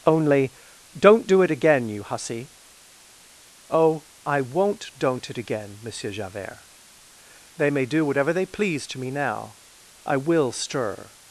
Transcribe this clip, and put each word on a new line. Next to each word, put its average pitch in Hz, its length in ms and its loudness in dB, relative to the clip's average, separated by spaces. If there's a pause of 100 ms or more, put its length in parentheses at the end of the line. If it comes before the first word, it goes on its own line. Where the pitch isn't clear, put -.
'Only, 147 460 4 (460)
don't 214 300 6
do 190 140 6
it 175 100 4
again, 139 380 2
you 104 140 -6
hussy!' 120 460 -8 (1200)
Oh! 160 340 4 (220)
I 143 160 0
won't 175 560 -2
don't 127 320 -2
it 139 80 -8
again, 104 440 -8
Monsieur 113 300 -10
Javert! 98 480 -10 (1000)
They 147 120 2
may 143 160 0
do 151 200 0
whatever 143 280 0
they 185 120 0
please 185 420 -4
to - 120 -12
me 131 120 -8
now; 110 440 -4 (500)
I 143 120 0
will 143 340 2
stir. 107 600 -8 (200)